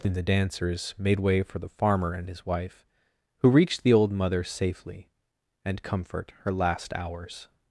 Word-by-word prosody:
Then 100 - -1
the 90 0 -3
dancers 90 -2 -1
made 100 0 +1
way 95 -1 +3
for 95 - -10
the 90 +2 -10
farmer 100 -6 +1
and 90 0 -8
his 90 -2 -13
wife, 90 0 -6 0.5
who 130 - +7
reached 155 +7 +5
the 125 - +7
old 105 -2 +6
mother 95 -2 -1
safely, 90 0 -6 0.5
and 95 +1 -5
comfort 95 -4 -6
her 100 - -2
last 90 -2 -1
hours. 85 0 -9
95 Hz, 170 wpm, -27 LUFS, 90-100 Hz, 0.5 s, who